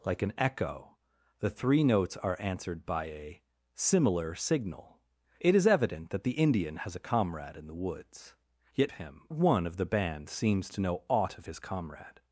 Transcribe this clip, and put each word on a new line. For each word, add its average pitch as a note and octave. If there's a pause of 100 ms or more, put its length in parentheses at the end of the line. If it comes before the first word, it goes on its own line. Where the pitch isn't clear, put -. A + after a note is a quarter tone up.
Like F2+
an G2+
echo, F#2+ (440)
the G#2
three C#3+
notes G#2
are F#2
answered F2+
by D#2+
a D2+ (320)
similar F2
signal! G#2 (400)
It F3+
is F#3+
evident A#2
that -
the B2
Indian G#2+
has E2+
a -
comrade D#2+
in D#2
the D#2+
woods, - (380)
yet C3+
him -
one D3
of E2+
the F#2+
band D#2+
seems G2+
to G#2
know F2+
aught G#2
of E2+
his D#2+
comrade. E2+ (100)